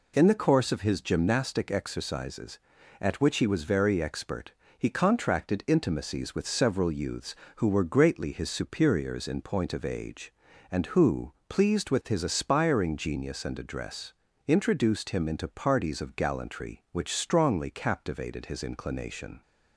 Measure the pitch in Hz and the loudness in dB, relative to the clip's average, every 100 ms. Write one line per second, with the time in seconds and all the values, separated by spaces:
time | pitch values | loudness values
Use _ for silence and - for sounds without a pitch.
0 | _ 139 180 208 - 135 - 117 107 95 | _ 6 6 6 6 4 4 0 2 0
1 | - 87 85 120 131 - - 98 - - | 2 2 4 2 0 -4 0 -2 -2 -8
2 | - 67 65 - 53 - _ _ - - | -6 -6 -6 -10 -16 -18 _ _ -20 -4
3 | 98 - 143 - 113 95 76 98 104 92 | -4 2 2 4 2 2 2 2 4 2
4 | 78 - - 62 - _ _ _ 120 - | -2 -6 -8 -10 -10 _ _ _ -4 2
5 | 185 233 - 85 - 101 - 160 - 76 | 2 2 0 -2 0 -4 2 2 2 -4
6 | - 69 65 82 - - 123 92 87 73 | -4 -6 -6 -6 -6 2 2 4 0 0
7 | 69 60 - - - - 110 98 85 127 | -4 -6 -12 -16 -20 -2 2 2 2 4
8 | 160 - 78 71 80 - 85 - 156 90 | 4 4 -8 -6 -6 -4 -6 0 2 2
9 | 67 64 - 69 - 98 82 71 69 60 | -2 -6 -6 -8 -4 -4 -2 -4 -6 -6
10 | 57 - - _ _ - - 92 87 185 | -10 -14 -18 _ _ -20 -6 -4 0 4
11 | 143 65 64 _ _ - 208 214 - 127 | 4 4 -6 _ _ 2 2 2 0 -2
12 | - 101 87 - - 139 165 127 85 73 | 0 -2 -2 -4 0 2 4 2 0 -2
13 | 80 71 67 69 71 65 64 67 53 - | -4 -4 -6 -8 -8 -8 -8 -10 -10 -12
14 | - _ _ _ - 170 - 170 113 107 | -16 _ _ _ 2 2 2 2 2 2
15 | - 95 80 80 87 - 139 131 82 69 | -2 -2 -2 -4 -6 -4 0 0 0 -4
16 | 69 - 76 67 60 - 60 57 _ 85 | -8 -2 -2 -2 -8 -10 -12 -12 _ -6
17 | - - - 170 156 92 69 - 120 104 | -4 -6 0 2 4 2 -2 -4 -4 -2
18 | - 67 62 60 - 71 64 60 - 65 | -4 -6 -8 -8 -10 -8 -6 -6 -6 -6
19 | 58 - 52 - _ _ _ | -8 -10 -14 -16 _ _ _